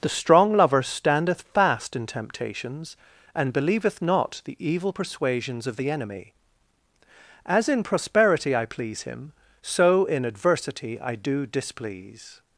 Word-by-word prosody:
The 155 Hz, -, -1 dB
strong 180 Hz, +8 st, +6 dB
lover 160 Hz, -10 st, +6 dB
standeth 155 Hz, +6 st, 0 dB
fast 195 Hz, -8 st, +2 dB
in 115 Hz, -3 st, -6 dB
temptations, 125 Hz, +7 st, -9 dB, 0.4 s
and 140 Hz, -6 st, -1 dB
believeth 195 Hz, +10 st, 0 dB
not 180 Hz, +2 st, 0 dB
the -, -, -12 dB
evil 180 Hz, +5 st, -2 dB
persuasions 130 Hz, -10 st, -4 dB
of 125 Hz, -4 st, -5 dB
the 135 Hz, +2 st, -3 dB
enemy. 105 Hz, -, -8 dB, 1.1 s
As 220 Hz, +6 st, +2 dB
in 265 Hz, -7 st, +2 dB
prosperity 185 Hz, -6 st, +2 dB
I 115 Hz, -, 0 dB
please 115 Hz, -1 st, -8 dB
him, 145 Hz, +3 st, -13 dB, 0.3 s
so 185 Hz, +1 st, +4 dB
in 135 Hz, -5 st, -2 dB
adversity 120 Hz, -, -2 dB
I 125 Hz, -2 st, -5 dB
do 140 Hz, +5 st, -4 dB
displease. 105 Hz, -8 st, -9 dB
145 Hz, 135 wpm, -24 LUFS, 120-180 Hz, 1.1 s, strong